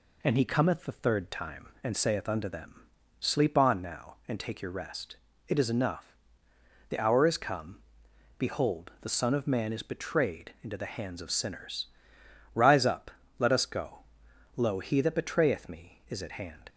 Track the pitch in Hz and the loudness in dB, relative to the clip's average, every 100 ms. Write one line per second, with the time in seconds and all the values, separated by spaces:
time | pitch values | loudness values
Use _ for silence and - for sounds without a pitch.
0 | _ _ 147 123 127 - 165 165 - - | _ _ 2 2 2 4 4 2 -4 -2
1 | 127 107 87 - 82 71 - - 127 104 | 0 0 -2 -8 -8 -10 -18 -10 -6 -2
2 | 120 104 - 110 101 85 78 - - _ | 0 0 0 -2 -4 -8 -12 -20 -20 _
3 | _ _ - - 147 143 135 101 87 85 | _ _ -2 2 4 6 4 2 -4 -10
4 | 80 - - 113 - 104 90 92 78 - | -16 -18 -8 -8 -6 -6 -6 -8 -10 -12
5 | - - _ _ _ 147 117 117 127 80 | -14 -18 _ _ _ 2 2 2 0 -2
6 | - _ _ _ _ _ _ _ - - | -14 _ _ _ _ _ _ _ -8 0
7 | 110 123 160 160 - 90 80 104 - - | 4 6 4 2 -6 -8 -8 -18 -20 -20
8 | - _ - _ 127 - 123 85 87 - | -20 _ -20 _ -4 0 0 -2 -10 -14
9 | - - 123 143 139 123 110 110 - 123 | -6 -2 0 0 0 0 0 -6 -8 -10
10 | - 165 117 82 - - 113 98 101 - | -2 0 0 -2 -16 -14 -10 -8 -8 -8
11 | 98 87 82 - - 80 - - - - | -8 -8 -6 -4 -4 -8 -10 -10 -10 -16
12 | - - - - - 113 123 147 117 87 | -20 -20 -20 -20 -8 6 8 8 4 -2
13 | - - _ - 120 123 - 101 78 - | -10 -20 _ -2 2 2 0 -6 -8 -16
14 | - - - - - - 117 95 - 139 | -20 -20 -20 -20 -14 -2 0 0 0 0
15 | 151 160 - - 156 107 - 82 87 - | 2 -2 -2 2 2 2 -4 -16 -16 -20
16 | - 101 82 - 90 78 - | -12 -10 -8 -10 -12 -12 -20